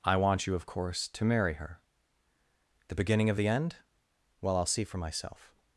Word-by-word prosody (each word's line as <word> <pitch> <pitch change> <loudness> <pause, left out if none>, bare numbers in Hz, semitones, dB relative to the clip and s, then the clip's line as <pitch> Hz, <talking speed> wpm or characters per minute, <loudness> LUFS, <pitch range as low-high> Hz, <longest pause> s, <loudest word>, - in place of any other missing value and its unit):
"I 95 0 +4
want 95 0 +3
you 95 - 0
of 85 - -6
course 90 0 -3
to 110 - -5
marry 110 -7 +3
her." 80 +3 -13 1.1
"The - - -9
beginning 110 0 +3
of 105 - 0
the 105 0 +2
end? 140 +10 0 0.6
Well, 95 -1 0
I'll 90 -1 +2
see 110 - +2
for 100 - -9
myself. 80 -3 -7
95 Hz, 190 wpm, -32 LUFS, 90-110 Hz, 1.1 s, I